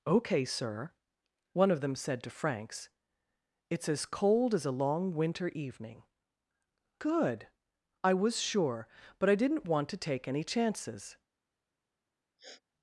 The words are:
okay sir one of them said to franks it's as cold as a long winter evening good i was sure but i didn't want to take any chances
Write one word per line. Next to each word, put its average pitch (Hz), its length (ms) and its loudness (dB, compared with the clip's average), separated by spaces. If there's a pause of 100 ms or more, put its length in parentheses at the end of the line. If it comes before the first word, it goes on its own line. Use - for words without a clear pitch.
okay 160 380 4
sir 117 480 -6 (600)
one 190 160 6
of 156 120 2
them 139 120 0
said 127 300 -4
to 120 80 -8
franks - 580 -6 (800)
it's 170 180 -4
as 151 200 -2
cold 220 480 2
as 143 100 -2
a 143 60 0
long 147 400 0
winter 165 380 -2
evening 113 520 -10 (960)
good 269 520 0 (540)
i 185 120 6
was 208 240 2
sure 127 480 0 (320)
but 190 100 4
i 202 60 8
didn't 269 300 0
want 151 240 2
to 196 80 -6
take 135 300 -4
any 139 160 -2
chances 190 760 -4 (1700)